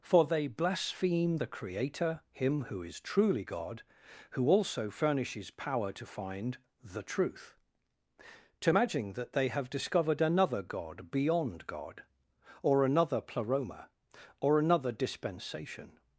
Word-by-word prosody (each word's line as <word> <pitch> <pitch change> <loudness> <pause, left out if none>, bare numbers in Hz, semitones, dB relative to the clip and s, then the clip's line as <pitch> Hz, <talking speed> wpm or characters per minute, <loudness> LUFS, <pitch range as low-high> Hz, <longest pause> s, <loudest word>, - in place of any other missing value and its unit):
For 175 -3 +7
they 150 -1 0
blaspheme 170 0 +1
the 160 - -1
Creator, 150 - -3
Him 140 +2 0
who 100 -6 -7
is 85 - -10
truly 200 - +2
God, - - -7 0.5
who 130 +2 0
also 190 - +4
furnishes 130 -4 -1
power 120 -9 -3
to 120 +4 -12
find 100 +5 -6 0.3
[the 105 -7 -9
truth]; - - -3 1.0
to - - +4
imagine 100 -1 +3
that 125 0 -7
they 135 -2 +2
have 140 -2 -3
discovered 155 +2 +1
another 165 - +4
God 85 0 -9
beyond 140 - 0
God, - - -9 0.6
or 140 -1 +5
another 160 +5 +3
Pleroma, 125 +2 -3 0.5
or 150 +2 +5
another 155 -6 +4
dispensation. - - -6
140 Hz, 125 wpm, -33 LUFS, 115-165 Hz, 1.0 s, For